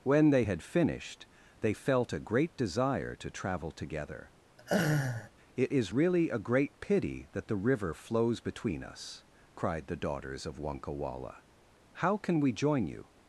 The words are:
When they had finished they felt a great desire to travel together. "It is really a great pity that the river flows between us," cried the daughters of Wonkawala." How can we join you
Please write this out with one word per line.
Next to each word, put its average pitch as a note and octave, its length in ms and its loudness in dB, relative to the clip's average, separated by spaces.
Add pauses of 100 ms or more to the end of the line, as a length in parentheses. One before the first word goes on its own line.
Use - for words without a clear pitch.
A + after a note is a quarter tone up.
When D3+ 280 8
they B2+ 140 6
had F#2+ 200 0
finished - 640 0 (340)
they G#2+ 120 2
felt B2+ 400 2
a D#2 80 -2
great B2+ 360 0
desire G2+ 600 0
to - 160 -10
travel E2 400 -4
together. D2+ 580 -8 (1300)
"It B2+ 140 0
is A2 240 0
really E3 380 2
a A#2+ 80 -2
great A#2+ 420 0
pity C#2 520 0
that - 160 -6
the A2+ 80 0
river G2+ 360 2
flows A2+ 480 0
between F2 420 -4
us," - 440 -14 (300)
cried E2 320 -4
the F2 80 -4
daughters C2+ 500 -6
of C#2 120 -8
Wonkawala." C#2 880 -6 (480)
How F#3+ 240 0
can F3 240 0
we C3+ 140 2
join C#3 320 2
you A1 240 -10 (180)